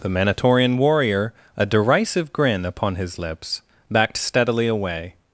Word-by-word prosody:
The 105 Hz, -, -5 dB
Manatorian 125 Hz, +7 st, +3 dB
warrior, 125 Hz, -8 st, +2 dB, 0.2 s
a 105 Hz, -, +1 dB
derisive 160 Hz, -, +2 dB
grin 120 Hz, -11 st, +1 dB
upon 95 Hz, +2 st, -4 dB
his 90 Hz, -1 st, -7 dB
lips, 80 Hz, -1 st, -6 dB, 0.3 s
backed 110 Hz, 0 st, +2 dB
steadily 120 Hz, -2 st, +1 dB
away. 90 Hz, -5 st, -4 dB
110 Hz, 135 wpm, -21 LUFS, 95-125 Hz, 0.3 s, Manatorian